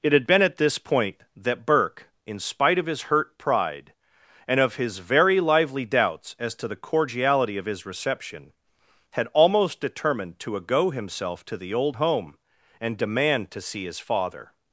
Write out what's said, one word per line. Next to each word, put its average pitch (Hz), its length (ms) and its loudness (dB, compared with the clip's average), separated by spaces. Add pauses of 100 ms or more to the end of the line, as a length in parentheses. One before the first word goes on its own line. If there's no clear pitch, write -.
It 147 100 4
had 139 120 6
been 190 160 6
at 185 160 2
this 151 220 2
point 113 380 0 (180)
that 117 300 -4
Burke, 127 440 0 (160)
in 104 140 -10
spite 160 400 0
of 160 80 -4
his 156 160 -6
hurt - 340 0
pride, 85 560 -2 (540)
and 131 120 2
of 127 160 2
his 117 220 -4
very 151 420 4
lively 151 460 0
doubts 104 540 0
as 117 160 -6
to - 120 -8
the 104 80 -6
cordiality 127 840 0
of 95 100 -6
his 101 180 -8
reception, 90 680 -8 (600)
had - 220 -2
almost 180 460 4
determined 117 600 -4
to 110 160 -8
ago 123 340 -2
himself 98 560 -8
to 110 120 -10
the 92 160 -8
old 127 240 -2
home 120 420 -2 (440)
and 113 160 -4
demand 117 540 0
to 101 100 -10
see 95 240 -8
his 85 140 -8
father. 92 540 -4 (200)